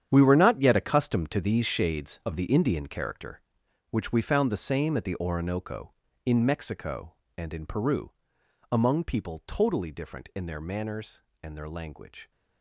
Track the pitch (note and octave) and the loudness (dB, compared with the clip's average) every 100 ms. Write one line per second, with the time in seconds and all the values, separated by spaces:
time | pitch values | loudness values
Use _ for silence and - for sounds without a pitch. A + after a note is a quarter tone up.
0 | _ C#3 C3+ C#3+ G3 G#3 C3+ G2+ - D3 | _ 6 8 8 6 6 4 4 4 0
1 | - F#2+ D#2 G#2 F#2 A2+ A#2 - F2 D#2 | 2 -2 0 -2 0 0 0 0 0 -2
2 | C#2+ - - D#2+ F2+ C#3 D3+ D#2+ C#2+ - | -8 -8 -6 -4 2 2 2 -2 -4 -8
3 | A#1+ - - - _ _ _ _ _ A2+ | -8 -10 -16 -18 _ _ _ _ _ -4
4 | - A#2 - C#3+ C3+ G#2 - C3+ D#3 C#3 | 0 -2 2 2 2 -2 -2 0 0 -2
5 | - - F2 E2+ E2+ F2+ - G#1+ - _ | -2 -4 -2 -2 -2 -4 -6 -12 -12 _
6 | _ _ - A#2+ A#2+ D3 - - - B1 | _ _ 0 2 2 -2 -6 -8 -6 -8
7 | - _ _ - E2 D#2+ D#2 G#2+ B2 A2 | -10 _ _ -12 -10 -8 -6 -2 0 -2
8 | G1+ _ _ _ _ _ _ A#2 A#2+ D3+ | -4 _ _ _ _ _ _ 2 2 2
9 | E3+ A2+ - D#2+ - - A3 D#3+ E2+ C#2+ | -2 -4 -4 -12 -10 -2 0 0 -4 -8
10 | D2+ C2 - G2 E2+ D2+ E2 G2+ G#2+ G#2+ | -12 -12 -12 -8 -6 -6 -6 -6 -6 -8
11 | G#2+ - _ _ E2 D2+ D#2 E2 D#2+ - | -10 -20 _ _ -14 -10 -10 -8 -10 -12
12 | G1+ - - _ _ _ | -18 -20 -20 _ _ _